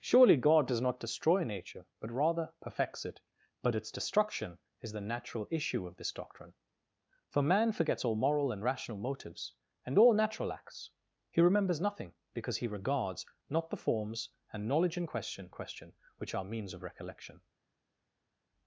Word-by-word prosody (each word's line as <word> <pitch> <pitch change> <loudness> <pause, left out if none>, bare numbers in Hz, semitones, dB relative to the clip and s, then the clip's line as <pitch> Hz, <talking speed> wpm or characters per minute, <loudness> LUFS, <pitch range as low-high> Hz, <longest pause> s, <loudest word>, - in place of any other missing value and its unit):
Surely 250 -5 +9
God 150 +1 +5
does 120 -3 0
not 125 0 0
destroy 165 +10 +2
nature, 100 - -7
but 110 - -7
rather 160 +6 +1
perfects - - -3
it; - - -8 0.4
but 120 -2 +2
its 110 0 -4
destruction 155 - 0 0.2
is 110 -2 -7
the 105 -1 -5
natural 115 -2 -4
issue 155 - -1
of 90 0 -11
this - - -3
doctrine, - - -12 0.8
for 145 - +2
man 200 +9 +4
forgets 165 -6 0
all 115 -3 +1
moral 140 +3 +2
and 105 -2 -6
rational 125 -3 -2
motives, 125 - -6 0.3
and 130 +9 +3
all 235 0 +9
natural 215 +1 +1
acts; - - -11 0.4
he - - -1
remembers 180 -1 +5
nothing, 200 - -3 0.2
because - - -3
he 120 - -2
regards 105 -2 -2 0.2
not 165 +2 -1
the - - -4
forms 110 +1 -2 0.2
and 105 0 -5
knowledge 165 - +2
in 175 - -1
question 170 - -5
question, - - -10 0.3
which - - -7
are 95 - -2
means 105 -1 -6
of - - -11
recollection. - - -11
130 Hz, 165 wpm, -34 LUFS, 110-170 Hz, 0.8 s, Surely